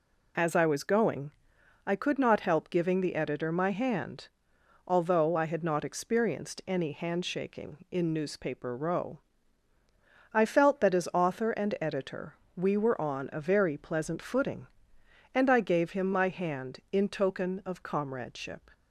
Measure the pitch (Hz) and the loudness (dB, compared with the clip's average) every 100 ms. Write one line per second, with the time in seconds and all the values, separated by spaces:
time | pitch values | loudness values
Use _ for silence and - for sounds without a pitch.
0 | _ _ _ - 170 175 165 147 - 202 | _ _ _ -2 2 4 4 2 2 2
1 | 202 - 143 _ _ _ _ _ - 202 | 2 0 -10 _ _ _ _ _ -4 -2
2 | 294 277 247 208 - 160 - 170 170 185 | 0 2 4 4 4 0 2 0 2 0
3 | 185 - 151 147 160 170 190 196 262 190 | 0 -2 -2 -2 -2 0 0 0 -2 -2
4 | 123 123 - _ _ _ _ _ - 180 | -4 -10 -18 _ _ _ _ _ 0 0
5 | 170 175 156 170 160 165 165 151 147 - | 4 4 4 2 0 -2 0 -2 -4 -10
6 | - 226 226 131 - - - 185 160 143 | -2 0 0 -2 -8 -12 -4 -2 -2 -4
7 | 170 170 180 147 135 - - 147 - 180 | -4 -4 -4 -6 -8 -10 -14 -16 -6 -2
8 | 170 156 147 - 151 127 123 123 160 175 | 0 0 -4 -6 -8 -6 -8 -4 -2 -2
9 | - 156 _ _ _ _ _ _ _ _ | -4 -10 _ _ _ _ _ _ _ _
10 | _ _ _ 220 220 294 285 285 196 180 | _ _ _ 2 4 6 6 6 2 2
11 | 170 180 180 - 226 - 208 - 156 143 | 0 2 2 0 -4 -2 -4 -2 -4 -4
12 | - - 156 _ _ - 190 208 220 - | -8 -12 -14 _ _ -2 2 2 2 0
13 | 151 135 135 156 147 202 185 143 - 160 | -2 -4 -4 -6 2 4 4 0 -4 -4
14 | 151 165 - 254 269 120 131 _ _ - | -2 -6 -2 -2 -2 -6 -14 _ _ -20
15 | _ - _ 254 269 247 190 170 170 196 | _ -20 _ 2 4 4 4 2 2 -2
16 | 190 190 185 175 175 139 131 - _ 196 | 0 2 0 0 -6 -4 -8 -14 _ 0
17 | 202 - 190 190 185 190 - 180 - 156 | 0 2 0 0 -4 -4 -8 -10 -4 -4
18 | 143 131 113 - - - - _ _ | -4 -8 -10 -10 -12 -12 -16 _ _